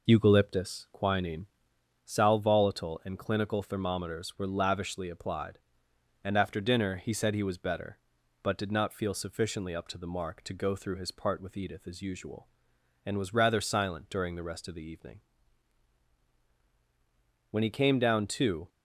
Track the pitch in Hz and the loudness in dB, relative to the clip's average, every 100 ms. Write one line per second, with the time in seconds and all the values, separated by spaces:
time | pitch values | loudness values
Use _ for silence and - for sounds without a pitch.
0 | - 110 107 101 101 95 95 - - - | 8 8 10 8 6 -2 -6 -12 -16 -2
1 | 98 95 87 78 98 _ _ _ _ _ | 0 0 -2 -8 -12 _ _ _ _ _
2 | - - 107 110 107 107 101 - 85 80 | -6 2 4 4 4 6 4 2 -8 -8
3 | 95 92 - 107 104 104 - 98 92 90 | -8 -10 -2 -2 0 -2 -4 -4 -2 -2
4 | 87 82 87 - 95 95 95 98 95 - | -4 -8 -10 -8 -4 0 2 0 -2 -6
5 | 92 85 98 80 80 - _ _ _ _ | -8 -6 -6 -6 -6 -14 _ _ _ _
6 | _ _ 98 101 98 107 101 123 101 92 | _ _ 0 2 2 0 2 2 2 -2
7 | - 104 107 104 98 87 92 85 82 - | -4 -2 0 0 -2 -2 -4 -4 -6 -16
8 | _ _ _ _ 98 95 101 104 104 - | _ _ _ _ -4 -2 -2 0 -2 -2
9 | 107 92 98 - 110 110 92 85 - 92 | -4 -2 -8 -2 -2 -2 -4 -6 -8 -10
10 | 87 90 80 - - 92 98 98 104 92 | -6 -4 -6 -8 -12 -4 -2 -2 -6 -6
11 | 92 - 104 87 95 101 92 80 - 87 | -8 -4 -2 -2 -6 -8 -8 -10 -14 -10
12 | 98 90 73 - - _ _ _ _ _ | -8 -8 -10 -14 -18 _ _ _ _ _
13 | - 101 92 117 113 110 - 107 98 80 | -6 -4 0 4 4 4 0 0 0 -4
14 | 78 101 87 85 85 82 - 85 80 80 | -6 -4 -4 -4 -8 -10 -10 -12 -12 -14
15 | 65 - _ _ _ _ _ _ _ _ | -16 -18 _ _ _ _ _ _ _ _
16 | _ _ _ _ _ _ _ _ _ _ | _ _ _ _ _ _ _ _ _ _
17 | _ _ _ _ _ 107 110 - 139 135 | _ _ _ _ _ -2 0 2 2 4
18 | 117 110 101 - 127 82 85 _ | 4 2 0 0 0 0 -8 _